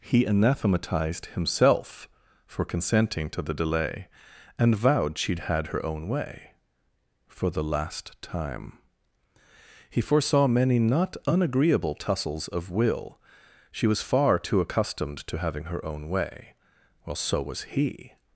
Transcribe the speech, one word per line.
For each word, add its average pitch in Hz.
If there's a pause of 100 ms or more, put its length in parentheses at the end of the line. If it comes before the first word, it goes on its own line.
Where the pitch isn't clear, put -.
He 120
anathematized 95
himself - (380)
for -
consenting 90
to -
the 76
delay, 80 (500)
and 117
vowed 104
she'd -
had 78
her -
own 78
way - (720)
for -
the 78
last 76
time, 62 (1120)
He -
foresaw 143
many 123
not 123
unagreeable 135
tussles 80
of 90
will. 98 (520)
She -
was 107
far 127
too 95
accustomed 76
to 87
having 78
her 82
own 76
way. 87 (500)
Well, 78
so -
was 69
he. - (220)